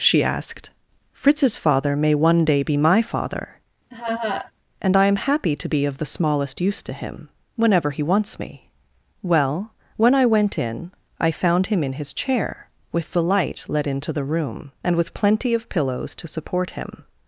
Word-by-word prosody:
she - - +5
asked. - - -3 0.4
"Fritz's 280 -4 +4
father 145 -1 +1
may 150 +1 +2
one 165 +2 +4
day 145 -3 +2
be 150 +1 -1
my 160 +10 +4
father; 230 - -6 1.2
and 190 0 +1
I 195 0 +6
am 200 0 +3
happy 235 - 0
to - - -5
be 145 -2 0
of 140 -2 -3
the 155 - -4
smallest 145 -1 +1
use 200 +3 +2
to - - -6
him, - - -10 0.3
whenever 195 -10 +3
he 145 - -6
wants 200 +7 0
me. 140 - -11 0.5
Well, 170 +5 0 0.2
when 240 +4 +5
I 265 -1 +4
went 215 -3 +2
in, 120 - -5 0.3
I 165 0 +2
found 180 +2 +1
him 200 -7 0
in 135 -1 -3
his 145 0 -2
chair, 260 -5 -3 0.2
with 170 -2 -3
the 175 - +1
light 185 -1 0
let 150 -1 -1
into 140 +2 -3
the 145 - -3
room, 145 -2 -4
and 175 - 0
with 170 0 -1
plenty 215 +4 +1
of 230 0 -1
pillows 135 -8 -2
to 165 - -7
support 180 +3 -3
him. - - -10
170 Hz, 180 wpm, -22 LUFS, 145-200 Hz, 1.2 s, I